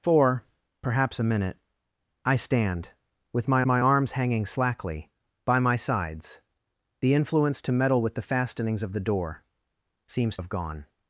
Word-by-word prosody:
For, 135 -7 +4 0.3
perhaps 125 0 0
a - - +1
minute, 105 -5 -1 0.7
I 130 +1 +4
stand, 105 -9 0 0.4
with 120 +1 -2
my 130 -1 +4
my 125 -1 +4
arms 135 +1 +4
hanging 120 -5 0
slackly, 115 - -2 0.3
by 125 +1 +4
my 125 -1 +3
sides. 85 - -2 0.6
The 130 +2 +4
influence 150 0 +2
to 130 - 0
meddle 130 0 +3
with 115 -1 -2
the - - -3
fastenings 115 -4 -1
of 105 -4 -5
the 105 - -3
door, 95 -5 -3 0.6
seems 115 -3 0
have 90 -1 -7
gone. 80 -6 -7
120 Hz, 150 wpm, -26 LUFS, 100-130 Hz, 0.7 s, For